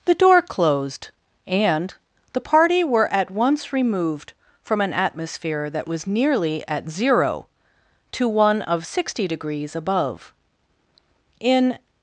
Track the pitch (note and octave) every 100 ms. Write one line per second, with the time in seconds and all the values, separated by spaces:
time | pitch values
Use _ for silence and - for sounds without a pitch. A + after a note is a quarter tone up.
0 | - F4 F#4 F4+ F4 - E3 C#3+ C#3 -
1 | - _ _ _ - F#3 G#3+ D#3 F#3 -
2 | _ _ _ B3+ - D#4 E4 F4 E4 A3+
3 | A3 G3 F#3+ G3 B3 D4 - C4+ B3 G3
4 | E3 D3+ - _ _ _ - G#3+ G3 C#3+
5 | F#3 - D#3+ - E3 D3+ D3 D3+ - E3
6 | F#3+ G#3 C#4+ B3+ D#3+ D#3 - D3+ D#3+ D#3
7 | B3+ A3+ C#3 D#2 - _ _ _ _ _
8 | _ - B3 G#3+ G#3+ G#3+ - E3+ E3 -
9 | E4+ - F#3 D#3+ D3+ D3 D3 E3 D#3+ F#3+
10 | C#3 F2 - _ _ _ _ _ _ _
11 | _ _ _ _ A#3+ C4 B3+ B3 _ _